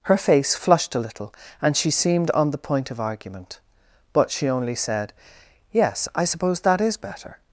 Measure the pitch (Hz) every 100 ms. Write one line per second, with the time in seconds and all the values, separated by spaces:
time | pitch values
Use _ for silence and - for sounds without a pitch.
0 | - 190 - 147 135 - - 170 - 123
1 | 113 - 104 - - - 151 147 160 -
2 | 175 175 165 - 151 139 - 139 131 117
3 | 110 107 98 95 90 - _ _ _ _
4 | _ 156 - - 143 127 120 120 - 107
5 | 104 _ - - - _ _ 220 156 -
6 | - - 175 165 185 180 190 185 220 214
7 | 202 - - - _